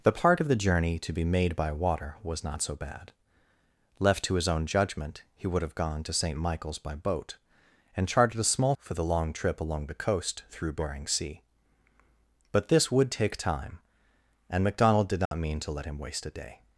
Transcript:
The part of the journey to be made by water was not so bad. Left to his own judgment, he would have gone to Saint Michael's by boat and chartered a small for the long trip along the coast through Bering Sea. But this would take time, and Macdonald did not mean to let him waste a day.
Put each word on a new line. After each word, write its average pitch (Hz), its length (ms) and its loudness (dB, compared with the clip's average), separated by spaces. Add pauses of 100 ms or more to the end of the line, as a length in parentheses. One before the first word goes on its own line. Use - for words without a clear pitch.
The 110 80 6
part 175 300 4
of 160 60 0
the 139 80 4
journey 85 420 4
to - 160 -6
be 82 100 -2
made 87 320 2
by 78 160 0
water 76 520 -2
was 82 200 -6
not 78 200 -4
so 76 120 -4
bad. - 360 -12 (880)
Left 98 240 4
to - 100 -2
his 90 140 2
own 80 180 2
judgment, 82 580 -2 (120)
he - 100 -12
would 90 160 0
have 80 140 -6
gone 78 280 -2
to 80 100 -6
Saint 78 260 -2
Michael's 82 400 -4
by 73 160 -8
boat 80 420 -4 (580)
and 92 120 0
chartered 113 340 2
a - 120 2
small 131 240 2
for - 160 -10
the 82 100 -2
long 82 280 0
trip - 280 -2
along 78 260 -4
the 76 80 -10
coast - 560 -4
through 80 240 -6
Bering 71 340 -6
Sea. - 320 -4 (1120)
But 104 160 2
this 160 240 4
would 127 180 4
take - 260 -2
time, - 440 -4 (680)
and 87 140 0
Macdonald 104 460 4
did 90 120 0
not 82 180 -2
mean 78 220 -2
to 80 120 -8
let 73 140 -6
him 73 120 -8
waste - 280 -10
a 78 40 -8
day. 58 300 -14 (180)